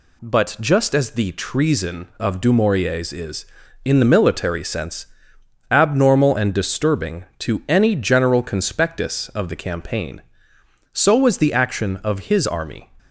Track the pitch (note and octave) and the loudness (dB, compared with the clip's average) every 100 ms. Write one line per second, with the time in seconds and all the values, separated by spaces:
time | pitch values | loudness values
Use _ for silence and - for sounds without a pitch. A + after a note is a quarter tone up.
0 | _ _ A#2 A2+ G#2 - A2 F#3+ - C#3+ | _ _ -2 0 0 -4 0 2 2 -2
1 | B2+ B2 G2 - - B2+ D#3 C3 F2+ E2+ | -2 -2 -4 -4 -4 0 2 2 -2 -8
2 | F2 - G#2+ F#2 A#2+ A#2+ G#2+ G2 F2 E2 | -14 -4 -4 0 2 4 4 2 0 -4
3 | E2+ D#2 D#2+ D2+ - - - - B2+ C#3 | -8 -10 -10 -12 -16 -20 -20 -8 2 4
4 | A#2+ F3+ E3 - F2+ E2+ E2 E2+ D#2+ - | 6 6 4 2 -4 -4 -6 -6 -6 -10
5 | - - _ _ _ _ _ C3 D#3 C#3 | -16 -20 _ _ _ _ _ 2 2 4
6 | C3+ C3+ C#3 G#2 G2+ G2 - - D3+ C3 | 4 6 4 2 0 0 -4 -2 0 0
7 | E2 E2 - _ - G#2+ - F3 A3 F3+ | -4 -10 -16 _ -4 -4 0 2 2 0
8 | G#2 B2+ B2+ B2 A#2+ G2 - - E3 - | 2 2 4 2 0 -4 -4 -2 -4 -2
9 | E2 - - G#2+ F2+ F2+ F#2+ E2+ - A2+ | -6 -6 -8 -8 -6 -8 -8 -8 -6 -6
10 | D#2+ G#1 _ _ _ _ _ _ _ - | -6 -12 _ _ _ _ _ _ _ -2
11 | - A#3 C4 - D3+ B2 B2+ - G2+ F#2+ | 2 4 2 2 0 0 -2 -2 -4 -4
12 | G#2+ G2 - G#3 C#3 E2+ D#2+ G#1+ - _ | -4 -6 0 0 0 -4 -8 -12 -18 _
13 | _ | _